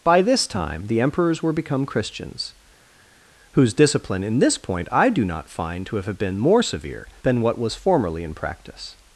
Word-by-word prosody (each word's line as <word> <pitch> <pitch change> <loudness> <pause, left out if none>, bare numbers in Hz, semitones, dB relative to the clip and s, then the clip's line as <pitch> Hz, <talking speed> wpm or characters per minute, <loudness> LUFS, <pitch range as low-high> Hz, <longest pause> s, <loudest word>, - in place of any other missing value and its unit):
By 175 +2 +6
this 260 +3 +4
time 85 -1 -6
the 115 +1 +1
emperors 165 +6 +1
were 160 -1 +1
become 150 -4 -2
Christians, 110 -6 -6 1.0
whose 125 -6 +4
discipline 140 -10 +3
in 110 +4 -1
this 300 - +5
point - - -6
I 260 - +5
do 170 - +1
not 80 -3 -7
find 90 +2 -7
to 110 - -6
have 100 -1 -5
been 95 -2 -3
more 195 - +5
severe 75 - -5 0.2
than 125 -3 +2
what 115 0 +1
was 115 -2 -2
formerly 85 - 0
in 80 -2 -9
practice. - - -10
115 Hz, 185 wpm, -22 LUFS, -, 1.0 s, By